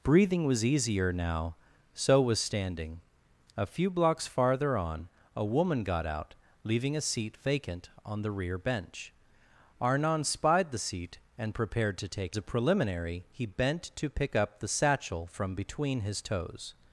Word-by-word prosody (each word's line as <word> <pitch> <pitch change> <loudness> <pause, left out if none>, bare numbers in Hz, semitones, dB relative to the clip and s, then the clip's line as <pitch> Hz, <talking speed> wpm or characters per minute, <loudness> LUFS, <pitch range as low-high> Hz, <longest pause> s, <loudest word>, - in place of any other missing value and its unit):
Breathing 180 +3 +6
was 125 -5 +3
easier 115 -9 +3
now. 85 -1 -3 0.4
So 135 0 +6
was 115 -6 +4
standing. 85 -6 -3 0.5
A 100 - -1
few 185 - 0
blocks 165 -3 +3
farther 130 +2 +2
on, 85 -3 -4 0.3
a 105 - -1
woman 145 - +2
got 85 -4 -1
out, 75 0 -6 0.3
leaving 120 +7 0
a - - -1
seat 115 -5 -1
vacant 90 -11 -2
on 105 0 -6
the 105 - -2
rear 95 -2 -4
bench. 100 -3 -4 0.7
Arnon 150 +5 +2
spied 160 +4 +4
the 115 - -4
seat 90 -2 -5 0.2
and 110 -1 -4
prepared 110 -3 -1
to 100 - -5
take 95 -1 -6
a 105 - -2
preliminary, 90 - 0
he 120 - -5
bent 130 - -1
to 155 - -3
pick 140 -2 -3
up 105 -1 +1
the 110 - -6
satchel 135 - +2
from 95 -1 -4
between 130 +5 -3
his 100 -1 -3
toes. - - -6
110 Hz, 160 wpm, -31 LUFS, 95-140 Hz, 0.7 s, Breathing